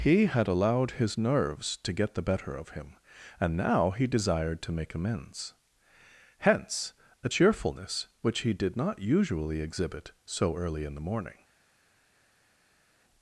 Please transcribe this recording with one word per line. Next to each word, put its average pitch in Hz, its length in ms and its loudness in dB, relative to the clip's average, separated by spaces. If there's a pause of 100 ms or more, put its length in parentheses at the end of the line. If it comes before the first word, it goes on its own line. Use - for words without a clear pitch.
He 190 240 6
had 120 220 2
allowed 110 500 2
his 113 220 0
nerves 110 580 0
to - 160 -6
get 101 220 0
the 90 80 -4
better - 340 -2
of 73 140 -12
him, 71 260 -12 (420)
and 85 160 0
now 95 360 2
he 117 160 0
desired 85 560 0
to - 100 -6
make 80 220 -6
amends. 87 580 -6 (880)
Hence - 560 0 (280)
a - 60 -4
cheerfulness 117 800 2 (160)
which 113 200 0
he 113 120 0
did 92 220 0
not 151 240 -4
usually 92 600 0
exhibit 78 520 -6 (120)
so 82 320 -2
early 82 280 -4
in 71 100 -8
the 76 140 -8
morning. 95 300 -8 (1800)